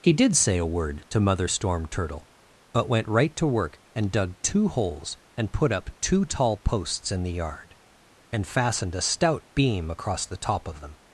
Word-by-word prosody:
He 170 Hz, -, +8 dB
did 255 Hz, +2 st, +5 dB
say 105 Hz, -10 st, +7 dB
a 85 Hz, -, 0 dB
word 80 Hz, -3 st, -4 dB
to 110 Hz, -, +1 dB
Mother 95 Hz, -3 st, +3 dB
Storm 85 Hz, -2 st, 0 dB
Turtle, 80 Hz, -, -6 dB, 0.5 s
but -, -, +1 dB
went 110 Hz, -1 st, +2 dB
right 145 Hz, +9 st, +3 dB
to 165 Hz, -, +1 dB
work 110 Hz, -, -1 dB, 0.2 s
and 105 Hz, -3 st, -1 dB
dug 95 Hz, -5 st, -1 dB
two 205 Hz, +1 st, +4 dB
holes -, -, -3 dB, 0.2 s
and -, -, -3 dB
put -, -, +2 dB
up -, -, -2 dB
two 190 Hz, +1 st, +3 dB
tall 110 Hz, -, +1 dB
posts -, -, -2 dB
in 90 Hz, -2 st, -2 dB
the 90 Hz, -, -4 dB
yard 85 Hz, -3 st, -8 dB, 0.6 s
and 105 Hz, -4 st, -1 dB
fastened 120 Hz, -7 st, 0 dB
a 90 Hz, -, -4 dB
stout 160 Hz, -, +2 dB
beam 115 Hz, -, +2 dB
across 80 Hz, -, -3 dB
the -, -, -11 dB
top -, -, -3 dB
of 75 Hz, -2 st, -11 dB
them. 75 Hz, +1 st, -16 dB
100 Hz, 200 wpm, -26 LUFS, 85-130 Hz, 0.6 s, He